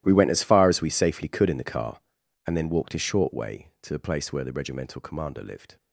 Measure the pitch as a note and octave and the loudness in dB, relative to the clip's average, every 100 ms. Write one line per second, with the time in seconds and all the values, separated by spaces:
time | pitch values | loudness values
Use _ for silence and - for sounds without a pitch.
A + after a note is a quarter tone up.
0 | G2 G2 D#2+ E2+ - G#2 F#2 F2 D#2+ - | 6 6 6 2 4 6 6 4 -2 0
1 | F2 - D#2 - F#2+ C2+ - B1+ A1+ - | 0 0 -8 0 0 0 -6 -6 -8 -12
2 | _ _ _ _ - E2 D#2+ E2 - E2 | _ _ _ _ -4 -2 0 -2 -2 -6
3 | - G2+ E2+ A#1+ A1 G#1 - _ - D2 | -2 0 0 -2 -8 -10 -16 _ -10 -8
4 | - D2+ - C#2+ B1+ C2 C2+ C2 C2 C2+ | -4 -4 -4 -6 -6 -6 -8 -8 -10 -14
5 | - D#2 D2+ C2+ - - - _ _ | -12 -8 -8 -10 -14 -16 -20 _ _